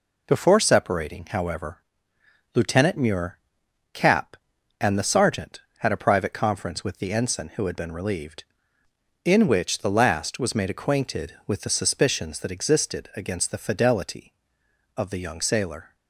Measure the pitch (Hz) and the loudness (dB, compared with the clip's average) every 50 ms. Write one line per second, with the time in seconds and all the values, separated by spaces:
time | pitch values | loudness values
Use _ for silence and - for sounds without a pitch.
0 | _ _ _ _ _ - 143 - - 170 196 220 - - 127 104 - - 92 82 | _ _ _ _ _ 0 0 2 6 4 4 6 6 4 4 4 4 0 -4 -4
1 | 78 76 90 87 85 - - 98 87 87 82 78 78 76 - _ _ _ _ _ | -4 -6 -10 -12 -10 -6 -4 -4 -2 -2 -4 -6 -8 -10 -12 _ _ _ _ _
2 | _ _ _ _ _ _ _ _ _ _ _ 123 - - - 135 139 175 196 160 | _ _ _ _ _ _ _ _ _ _ _ 0 0 4 4 6 6 6 2 0
3 | 131 113 101 90 87 92 - _ _ _ _ _ _ _ _ _ _ _ _ - | 0 0 0 -2 -4 -6 -8 _ _ _ _ _ _ _ _ _ _ _ _ 2
4 | - 156 107 73 - _ - _ _ _ _ _ _ _ _ _ - 104 98 101 | 4 4 4 4 0 _ -20 _ _ _ _ _ _ _ _ _ 0 0 0 0
5 | 98 - - 196 202 170 - - 82 _ - - _ _ _ _ - 110 101 - | -2 2 2 4 4 4 2 -2 -12 _ -18 -20 _ _ _ _ -2 -2 -2 2
6 | - 113 101 98 98 95 - - 117 107 101 - - 87 85 - - 101 - _ | 2 4 4 4 2 -2 -4 -2 0 0 0 -2 -6 -8 -8 -6 -8 -8 -8 _
7 | 101 92 101 113 123 120 - - 78 78 - - 104 87 82 - 85 82 82 85 | -6 -4 -2 -2 -2 -2 -4 -6 -8 -10 -6 -4 -4 -4 -4 -6 -8 -8 -8 -6
8 | 92 107 101 82 73 78 - - _ _ _ _ _ _ _ _ _ _ _ _ | -4 -4 -4 -4 -6 -12 -14 -20 _ _ _ _ _ _ _ _ _ _ _ _
9 | _ _ _ _ _ 175 185 226 226 143 110 90 85 - - - - 104 98 110 | _ _ _ _ _ 2 4 4 6 4 4 2 2 -2 -6 -4 -2 0 2 4
10 | 123 117 85 78 78 - - - - 107 - 110 95 92 95 - - - 143 139 | 4 4 2 0 -4 -10 -6 -4 -6 -2 -2 -2 -2 -2 -4 -4 -2 -2 0 0
11 | 131 - - 98 76 82 - _ _ - 107 - - 110 - - 95 - - - | -2 -4 -6 -8 -8 -10 -14 _ _ -6 -6 -4 -2 -4 -4 -2 -2 -2 2 2
12 | 147 127 - - 85 78 78 - - 95 92 90 - - 151 147 - - - 73 | 2 2 2 -2 -6 -10 -10 -8 -8 -8 -8 -6 2 2 2 2 2 -4 -6 -10
13 | - - - 110 95 - 92 87 - - - - - - 107 - 117 123 123 98 | -10 -10 -12 -10 -8 -6 -4 -4 -4 -6 -6 -8 -6 -6 0 2 4 4 4 2
14 | 82 - - - _ _ _ _ _ _ _ _ _ _ _ _ _ _ _ - | -2 -8 -12 -16 _ _ _ _ _ _ _ _ _ _ _ _ _ _ _ -8
15 | 104 92 104 92 90 82 80 85 - - 120 110 101 85 78 82 - _ _ _ | -6 -6 -6 -8 -6 -8 -8 -6 -2 0 0 0 0 -2 -8 -12 -16 _ _ _
16 | _ | _